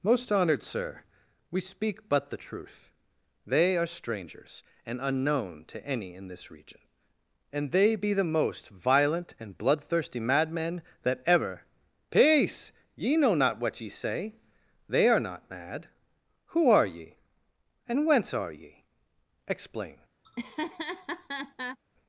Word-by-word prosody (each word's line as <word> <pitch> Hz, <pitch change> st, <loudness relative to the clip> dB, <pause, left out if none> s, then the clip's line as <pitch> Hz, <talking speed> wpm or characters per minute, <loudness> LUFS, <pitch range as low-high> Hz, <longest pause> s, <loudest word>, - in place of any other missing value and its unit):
"Most 240 Hz, +3 st, +3 dB
honored 180 Hz, -8 st, +3 dB
sir, -, -, -5 dB, 0.5 s
we 185 Hz, +2 st, -1 dB
speak 210 Hz, +3 st, -5 dB
but 145 Hz, -1 st, +1 dB
the -, -, -5 dB
truth. -, -, -13 dB, 0.5 s
They 180 Hz, +2 st, +4 dB
are 170 Hz, -, +2 dB
strangers 115 Hz, -, -8 dB, 0.2 s
and 120 Hz, +2 st, -6 dB
unknown 130 Hz, -, -1 dB
to -, -, -12 dB
any 110 Hz, -10 st, -4 dB
in 95 Hz, +1 st, -12 dB
this 90 Hz, -1 st, -12 dB
region; 75 Hz, -1 st, -20 dB, 0.7 s
and 145 Hz, -1 st, -3 dB
they 200 Hz, +5 st, +5 dB
be 210 Hz, 0 st, -1 dB
the 195 Hz, -1 st, +2 dB
most 160 Hz, -3 st, -1 dB
violent 145 Hz, -, +2 dB
and 105 Hz, -4 st, -13 dB
bloodthirsty 145 Hz, +2 st, 0 dB
madmen 160 Hz, +7 st, 0 dB, 0.2 s
that 130 Hz, 0 st, 0 dB
ever" 175 Hz, 0 st, +3 dB, 0.4 s
"Peace! 305 Hz, -1 st, +5 dB, 0.2 s
Ye 290 Hz, -, +1 dB
know 270 Hz, -, +5 dB
not 130 Hz, -6 st, +2 dB
what 120 Hz, -, -3 dB
ye 110 Hz, -2 st, -8 dB
say. 215 Hz, -, -5 dB, 0.5 s
They -, -, +5 dB
are -, -, +6 dB
not -, -, -8 dB
mad. -, -, -10 dB, 0.6 s
Who 330 Hz, -3 st, +2 dB
are 215 Hz, -, +7 dB
ye? 85 Hz, -3 st, -14 dB, 0.7 s
And 280 Hz, +6 st, +1 dB
whence 305 Hz, -, +4 dB
are -, -, -3 dB
ye? -, -, -19 dB, 0.6 s
Explain." -, -, -6 dB
155 Hz, 130 wpm, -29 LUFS, 120-195 Hz, 0.7 s, are